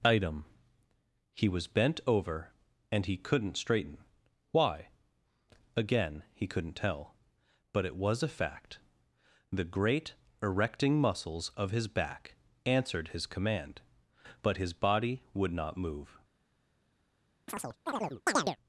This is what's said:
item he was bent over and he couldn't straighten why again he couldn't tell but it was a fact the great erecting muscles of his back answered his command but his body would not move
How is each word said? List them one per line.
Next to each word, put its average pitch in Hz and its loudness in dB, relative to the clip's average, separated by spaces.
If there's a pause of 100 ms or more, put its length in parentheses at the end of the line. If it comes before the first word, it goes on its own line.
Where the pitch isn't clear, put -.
item 90 4 (840)
he - 0
was 90 0
bent 139 2
over 87 0 (380)
and 104 2
he 92 -2
couldn't 107 0
straighten 78 -2 (520)
why 107 2 (880)
again 104 2 (100)
he 101 -2
couldn't 82 -4
tell 76 -2 (580)
but 98 2
it 85 -6
was 101 0
a 160 0
fact - -6 (720)
the 95 0
great 101 0 (260)
erecting 110 2
muscles 87 0
of 101 -2
his 113 -2
back 76 -4 (320)
answered 127 0
his - -6
command 92 -4 (600)
but 98 0
his 90 -2
body 110 0 (100)
would 95 0
not 80 -4
move 78 -6 (2500)